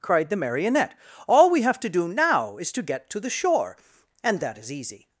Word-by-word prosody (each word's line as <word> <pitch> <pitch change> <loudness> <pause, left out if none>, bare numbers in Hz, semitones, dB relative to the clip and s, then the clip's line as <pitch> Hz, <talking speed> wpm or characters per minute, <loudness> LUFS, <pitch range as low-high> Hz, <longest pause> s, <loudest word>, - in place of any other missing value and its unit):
cried 165 -4 +1
the 210 - -1
Marionette. 230 +8 -1 0.3
"All 340 +4 +8
we 340 -5 +3
have 250 +1 +1
to 230 - -4
do 175 -3 -1
now 315 - +1
is - - -5
to 255 - -4
get 130 - -7
to 210 - -6
the 255 - -7
shore, 350 +8 0 0.5
and 220 -6 +1
that 110 - -6
is 110 +5 -13
easy." 125 -8 -11
210 Hz, 220 wpm, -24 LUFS, 155-255 Hz, 0.5 s, All